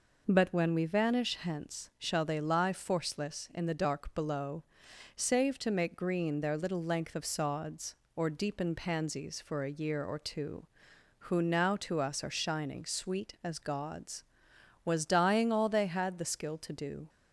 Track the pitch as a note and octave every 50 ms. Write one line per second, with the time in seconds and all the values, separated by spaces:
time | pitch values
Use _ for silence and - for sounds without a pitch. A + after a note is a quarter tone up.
0 | _ _ _ _ _ - G3 F#3 F#3 F#3 - F3 E3 E3 E3 E3 E3 D#3+ F3+ G#3
1 | A3 A#3 A#3+ B3 A#3+ - - - - F3+ D#3 D3 - - - - - - _ _
2 | - - - E3 D#3+ D#3 D#3 D3+ D3 D#3 E3 E3+ F3+ F#3+ F#3 - - - F#3+ E3+
3 | - - - - D3 C#3+ - - - - - F3+ E3+ E3 E3 D#3 F3+ D3 C#3+ D3
4 | - - - E3+ D#3 D3+ D3 C#3 C#3+ C#3 D3 D#3+ - _ _ - - - - -
5 | - - - - - - B3 B3 C4+ C#4 C4 - - A#3 G#3 F#3 E3+ E3+ - -
6 | F3+ F3+ F#3 F3+ E3+ D#3 D3 D3 D3 D3+ D3+ D#3 E3+ F#3 F#3+ F3 E3 E3 E3+ E3
7 | E3 - - D#3+ - - - - D#3 D3 C#3+ D3+ D#3+ D#3 D#3 D#3+ - - - _
8 | _ _ _ - E3 D#3+ D#3 D3 G3+ G#3 G3 - F3+ E3+ E3 - - F3+ E3 D#3+
9 | D#3+ D#3 - C3+ D#3 - - - - - D#3+ C#3+ C3+ C#3 D3 D3+ D#3 D3+ D3+ D3
10 | C#3+ - C#3+ D3+ _ - - D#3+ C#3+ - - - - _ _ _ - - - -
11 | _ _ _ _ - - F#3 F3 E3+ E3+ E3+ E3+ F3 F#3+ G3+ G3+ - - F3+ D#3
12 | C3+ C#3 D3 - - C#3 - - - F3+ D#3 D#3 D3+ C#3 - - E3 - - -
13 | - F#3+ F#3 F#3+ G#3+ - - _ - F3 D#3+ - _ - D3 C#3 C#3+ D#3 D#3+ F3
14 | - - - - - _ _ _ _ _ - - - - - _ _ E3+ E3 D#3+
15 | D#3 - F#3 F3 F3 F#3+ G#3 A3 A#3 A#3 A3 G#3+ A3 G#3+ G#3+ G#3+ G#3 F#3 D#3+ F#3+
16 | F#3 F#3+ F#3 E3+ E3+ - - - - D3+ D#3 D#3+ - - D3+ - D3 C#3+ C#3+ C#3
17 | D3+ D#3+ _ _ _ _